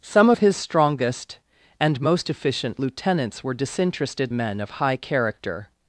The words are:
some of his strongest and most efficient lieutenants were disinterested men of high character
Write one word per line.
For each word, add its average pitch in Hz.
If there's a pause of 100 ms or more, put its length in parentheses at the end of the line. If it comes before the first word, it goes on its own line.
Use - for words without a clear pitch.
some 214
of 240
his 202
strongest 143 (420)
and 151
most 160
efficient 131
lieutenants 135
were 131
disinterested 139
men 113
of 101
high 135
character 107 (200)